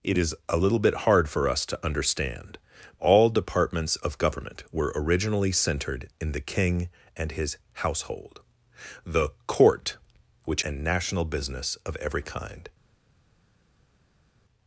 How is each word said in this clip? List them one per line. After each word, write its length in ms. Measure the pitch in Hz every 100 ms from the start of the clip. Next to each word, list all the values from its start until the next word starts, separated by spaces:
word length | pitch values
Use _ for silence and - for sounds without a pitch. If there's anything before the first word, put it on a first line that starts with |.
It 140 | - 90
is 180 | 80 - -
a 80 | 85
little 220 | 95 113
bit 140 | 104
hard 360 | - - 98 76
for 180 | - 69
us 180 | 64 -
to 180 | -
understand, 720 | 80 73 71 - 67 55 - - _ - - _
all 300 | 80 101 117
departments 680 | 107 87 92 85 85 78 -
of 200 | - -
government 460 | 80 - - - -
were 220 | 80 71
originally 560 | 76 78 90 107 104 98
centered 580 | 92 - 71 - 65 - _
in 100 | 80
the 100 | 67
king 480 | - - 90 87 87 - - -
and 140 | 80
his 260 | - 78 - _
household 680 | - 80 76 - 50 - - _ _ _ - - -
the 240 | - 80 76 - -
court 500 | - 120 - - - _ _ _ _
which 180 | - 78
and 200 | 78 69
national 400 | 78 87 - 92
business 540 | 80 71 69 64 - - -
of 100 | 73
every 240 | 76 76
kind. 480 | - - - - - _ _ _ _ _ _ _ _ _ _ _ _ _ _ _ _ _ _ _